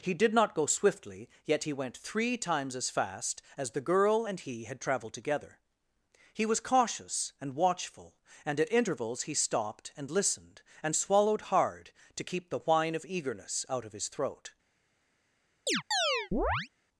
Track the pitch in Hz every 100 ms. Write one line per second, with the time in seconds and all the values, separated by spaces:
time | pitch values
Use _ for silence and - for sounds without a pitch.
0 | - 170 220 226 208 - 147 - 202 -
1 | 104 95 120 - - 151 156 135 131 -
2 | - 214 233 240 170 151 135 127 - -
3 | 104 98 - - _ - 131 143 127 185
4 | 202 220 220 185 - 117 110 131 - 127
5 | 113 120 123 143 98 _ _ _ _ _
6 | _ _ _ - 214 220 - 262 233 -
7 | 90 - - _ 143 131 185 175 - -
8 | 85 _ _ - 151 143 156 233 208 143
9 | 113 127 - 143 - 135 107 - - -
10 | 135 180 190 - 85 - _ - 156 156
11 | - 196 208 214 - 185 123 87 87 _
12 | - - - 180 - 127 - 160 160 160
13 | 156 185 135 101 - - - 127 107 101
14 | - - 127 87 - _ _ _ _ _
15 | _ _ _ _ _ _ - 285 - 880
16 | 640 494 392 415 523 - - _ _